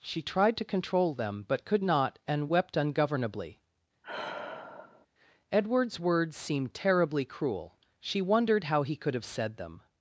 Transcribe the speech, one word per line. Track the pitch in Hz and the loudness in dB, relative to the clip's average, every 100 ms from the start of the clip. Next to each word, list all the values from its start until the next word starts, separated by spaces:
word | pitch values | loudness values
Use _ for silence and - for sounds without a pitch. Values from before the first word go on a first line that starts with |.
She | - 165 | -6 -6
tried | - 185 208 226 | -2 2 2 2
to | |
control | 214 190 - 185 175 | -2 -2 0 2 2
them, | 127 107 104 101 | 0 -4 -4 -2
but | 135 | -2
could | - 208 | 0 0
not | 190 151 131 - | 4 4 2 -2
and | - 147 147 | -4 -2 2
wept | 170 185 | 0 2
ungovernably. | 160 147 143 147 143 117 104 82 - _ _ _ _ - - - - - - - - - - _ _ _ _ _ | 0 0 2 0 0 -2 -4 -10 -12 _ _ _ _ -12 -10 -8 -10 -10 -12 -14 -18 -20 -20 _ _ _ _ _
Edward's | 202 214 254 247 - | 0 2 0 0 -2
words | 175 170 165 - | 2 2 0 -4
seemed | - 147 131 | -2 -2 -2
terribly | - 196 180 165 147 131 | -2 2 4 4 0 -2
cruel; | - 143 95 82 _ _ _ | -2 -2 -2 -8 _ _ _
she | - 196 | -4 -2
wondered | 185 220 226 214 | 2 2 4 2
how | 151 151 | 4 2
he | 139 151 | 2 -2
could | 151 | -2
have | 123 - | -2 -4
said | - 110 110 | -4 -4 -6
them. | 82 85 _ _ | -12 -12 _ _